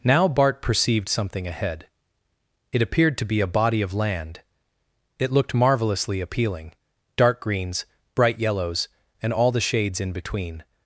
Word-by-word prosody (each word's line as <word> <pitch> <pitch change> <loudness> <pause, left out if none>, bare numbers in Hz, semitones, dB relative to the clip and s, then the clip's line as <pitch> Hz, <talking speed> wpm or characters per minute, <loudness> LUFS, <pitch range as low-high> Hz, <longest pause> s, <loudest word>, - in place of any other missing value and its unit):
Now 145 +9 +6
Bart 140 -3 +3
perceived 110 -2 +2
something 100 -4 -2
ahead. 85 -1 -6 0.9
It 125 - +1
appeared 160 +4 +3
to 120 - -2
be 110 0 -1
a 100 - +1
body 110 +4 +2
of 95 -2 -3
land. 100 -7 -3 0.8
It 130 0 -1
looked 140 0 +2
marvelously 115 -6 +2
appealing, 90 -4 -4 0.4
dark 120 0 +4
greens, 95 -4 -3 0.3
bright 115 -2 +3
yellows, 95 -6 -1 0.3
and 110 - -1
all 120 +2 +3
the 120 -1 -1
shades 100 -4 0
in 95 -1 -4
between. 90 -3 -7
110 Hz, 150 wpm, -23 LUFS, 95-120 Hz, 0.9 s, Now